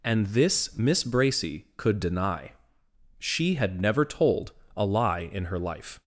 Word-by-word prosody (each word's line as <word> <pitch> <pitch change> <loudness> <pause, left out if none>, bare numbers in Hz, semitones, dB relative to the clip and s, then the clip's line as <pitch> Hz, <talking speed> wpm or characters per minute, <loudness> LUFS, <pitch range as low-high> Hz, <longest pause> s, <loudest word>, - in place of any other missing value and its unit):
And 110 -3 +1
this 135 - +2
Miss 140 +11 +3
Bracy 130 +2 0
could 105 -2 +1
deny. 90 +1 -3 0.7
She 175 +3 +1
had 95 - -2
never 110 +10 +3
told 150 - +1 0.2
a 105 - 0
lie 100 -4 +1
in 90 +2 -7
her 90 0 -5
life. 85 -3 -8
105 Hz, 145 wpm, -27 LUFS, 90-130 Hz, 0.7 s, Miss